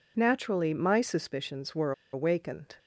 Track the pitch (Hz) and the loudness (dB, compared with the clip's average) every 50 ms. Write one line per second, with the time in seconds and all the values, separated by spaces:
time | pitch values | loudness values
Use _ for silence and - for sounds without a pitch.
0 | _ _ _ 226 233 233 254 - - - 196 180 165 160 156 143 165 185 202 226 | _ _ _ 2 4 4 2 2 0 -2 0 2 2 0 0 2 2 4 4 4
1 | 247 - - 170 - - - 135 - - 147 135 139 - - 160 156 143 135 _ | 2 2 -2 -2 -2 -2 -6 -6 -6 -6 -8 -8 -10 -6 -4 -2 -2 -2 -2 _
2 | _ _ - 131 143 170 175 170 - - 131 - 147 _ - - _ | _ _ -6 -2 0 2 0 0 -2 -8 -10 -10 -12 _ -20 -20 _